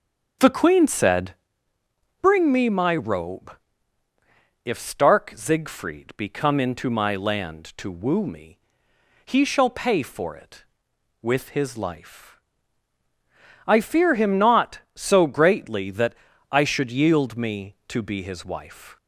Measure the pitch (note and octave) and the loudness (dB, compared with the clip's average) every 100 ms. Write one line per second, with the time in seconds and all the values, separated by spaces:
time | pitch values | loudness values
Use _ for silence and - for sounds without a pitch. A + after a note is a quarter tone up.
0 | _ _ _ _ C4 - D#4+ F#4 D#4 - | _ _ _ _ 4 6 4 4 2 2
1 | G2 F2+ F2+ - _ _ _ _ _ _ | 2 2 -4 -14 _ _ _ _ _ _
2 | _ _ F#4 G4+ D#4+ B3+ A#3+ F#3+ F3 E3 | _ _ 2 4 2 2 0 0 0 -2
3 | G#2+ F#2+ E2+ F#2 - - _ _ _ _ | -2 -4 -4 -12 -16 -20 _ _ _ _
4 | _ _ _ _ _ _ - A#2 - - | _ _ _ _ _ _ -10 -8 -10 4
5 | C#3+ G3 - - - D#3+ D#3 - F2 D2 | 6 6 2 -12 -2 -2 -2 -10 -12 -12
6 | - - G2+ - D3 C#3+ B2+ B2 C3 A2+ | -18 -10 -10 -2 0 0 -2 -4 -4 -2
7 | G#2 G2 G#2 G#2 F2 D#2+ D#2+ - G#2 F2 | -2 -2 -4 -4 -6 -12 -20 -14 -12 -8
8 | A#2 F#3+ F#3 D#2 D#2+ _ _ _ _ _ | -4 -4 -4 -10 -18 _ _ _ _ _
9 | _ _ - C4 C#4 - B3+ - B3 G3 | _ _ -4 0 0 0 0 0 -2 -2
10 | B2 - F2 C#2+ - - _ _ _ _ | -4 -8 -10 -10 -20 -20 _ _ _ _
11 | _ _ A#2 B2+ - D3 C#3 A#2+ F#2 E2 | _ _ -2 -2 -2 -6 -6 -6 -10 -10
12 | - - - _ _ _ _ _ _ _ | -20 -20 -20 _ _ _ _ _ _ _
13 | _ _ _ _ - - - A3 - D#4 | _ _ _ _ -20 -14 0 0 2 2
14 | F4 A#3 G#3+ F#3+ A3 A3+ - - _ - | 2 2 0 2 4 4 0 -10 _ -14
15 | - G3 D#3+ A#2+ E3 G3 - G#2+ G2 G2 | 2 4 4 4 2 2 -4 -6 -6 -2
16 | A#2 _ _ _ _ C#3 D3 - B2+ B2+ | -4 _ _ _ _ 0 0 -2 -4 0
17 | D#3 D#3 C3 A2 A#2 G#2 G2 _ - A#2+ | 2 2 0 -6 -6 -6 -10 _ -8 -6
18 | G#2 G2 F#2+ F2+ F#2 D#2+ D2+ - - - | -4 -8 -8 -12 -10 -10 -12 -20 -20 -20